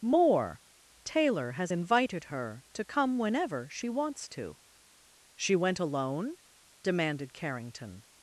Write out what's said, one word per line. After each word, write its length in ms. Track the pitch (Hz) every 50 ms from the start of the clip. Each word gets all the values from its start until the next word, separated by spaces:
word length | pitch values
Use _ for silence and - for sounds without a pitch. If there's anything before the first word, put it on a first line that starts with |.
More, 600 | 220 226 277 339 349 311 220 143 113 87 78 - - - - - - - - - -
Taylor 500 | - - 311 311 285 233 160 123 120 127
has 180 | 147 185 170
invited 560 | 180 170 175 170 233 247 262 247 - 170 -
her 380 | - 143 131 123 113 107 123 - -
to 140 | - - 214
come 340 | - - 294 277 262 254 247
whenever 480 | 226 214 220 262 247 233 160 123 120 147
she 200 | - - - 240
wants 400 | 233 277 294 302 277 - - -
to." 260 | - 139 110 82 73 - _ _ - - - - - - - - _ _ - _ -
"She 220 | - - - 196
went 240 | 175 180 185 185 180
alone?" 540 | 180 151 139 139 135 131 139 151 202 277 349 - _ - - - _ - - _ -
demanded 500 | 196 180 175 160 156 147 135 143 131 -
Carrington. 720 | - 175 151 131 120 117 120 - - 123 104 90 98 - _ - _